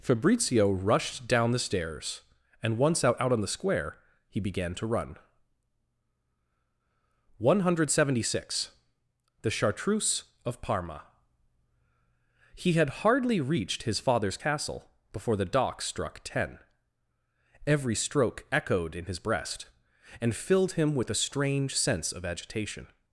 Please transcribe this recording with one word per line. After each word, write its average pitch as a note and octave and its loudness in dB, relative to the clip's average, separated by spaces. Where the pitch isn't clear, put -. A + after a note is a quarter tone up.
Fabrizio B2 4
rushed A2 0
down A#2 4
the B2 0
stairs, E2 -6
and A2 0
once D#3 4
out A#2+ 4
out B2+ 2
on A#2 4
the F#2+ -4
square, A#2+ -2
he - -4
began F2+ -4
to A2+ -6
run. F2+ -4
One D3+ 4
hundred E3+ 2
seventy C3+ 2
six - -6
The A2 2
Chartreuse - 0
of A#2 -6
Parma E2+ -4
He F3 0
had D#3+ 2
hardly A#3+ 4
reached C3+ -2
his G#2+ -2
father's G#2+ 2
castle D3 -4
before - -2
the G2 0
dock G2 0
struck - -6
ten. D2 -6
Every C3+ 2
stroke - 0
echoed F2 0
in F2 -8
his F#2 -6
breast, - -4
and A#2 0
filled F#3+ 2
him D3+ 0
with A#2+ -2
a - 0
strange C#3 -2
sense - -2
of F2+ -10
agitation. F2+ -8